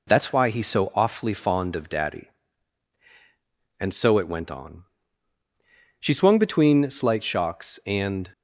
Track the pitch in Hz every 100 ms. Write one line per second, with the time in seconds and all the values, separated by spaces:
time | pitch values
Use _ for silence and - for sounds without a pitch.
0 | - 123 - 135 127 107 110 107 95 101
1 | 113 - 113 98 101 92 90 85 76 78
2 | 73 - - _ _ _ _ _ _ _
3 | _ _ _ _ _ _ _ _ 95 -
4 | 117 107 87 82 82 69 73 78 - _
5 | _ _ _ _ _ _ _ _ _ _
6 | - 147 190 214 208 - 151 147 143 -
7 | 123 110 - 98 85 87 - - - 101
8 | 101 95 90 _